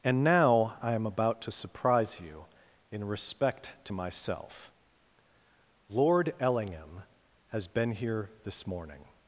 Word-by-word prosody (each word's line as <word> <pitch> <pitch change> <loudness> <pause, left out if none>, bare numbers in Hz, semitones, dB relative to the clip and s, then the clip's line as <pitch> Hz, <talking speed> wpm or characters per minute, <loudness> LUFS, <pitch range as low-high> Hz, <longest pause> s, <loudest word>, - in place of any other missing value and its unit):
"And 130 0 +3
now 125 -9 +6
I 115 0 -1
am 110 -1 -1
about 110 +2 0
to - - -6
surprise 120 -6 +1
you 80 -3 -16 0.5
in 105 -1 -7
respect 105 +6 -2
to 105 - -8
myself. 90 -2 -7 1.2
Lord 160 - +4
Ellingham 100 - -2 0.5
has 105 -5 -5
been 115 +5 0
here 110 -2 -4
this 100 -3 -8
morning." 80 -6 -10
110 Hz, 125 wpm, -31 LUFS, 95-125 Hz, 1.2 s, now